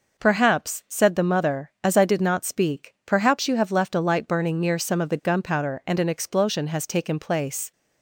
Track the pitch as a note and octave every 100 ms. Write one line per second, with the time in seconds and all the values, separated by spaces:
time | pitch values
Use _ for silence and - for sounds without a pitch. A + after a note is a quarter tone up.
0 | _ _ G#3+ G3+ A#3+ D#3 - - _ -
1 | G#3 F3+ F3+ F3+ E3 C3+ D3 _ F#3+ G3
2 | F#3+ G3+ F#3 F3+ - - F3 C#3 - _
3 | - G3 A3+ C#4 - B3 G3+ F#3 F#3+ F3
4 | E3+ E3+ - E3+ E3+ D#3+ E3+ E3+ - F3
5 | D#3+ D#3 - F3+ - D#3 D3 C3+ - F3+
6 | E3+ D#3+ - F#3+ G#3 - D3+ D#3+ - F3
7 | - D#3 - E3 C#3 - - _ _ _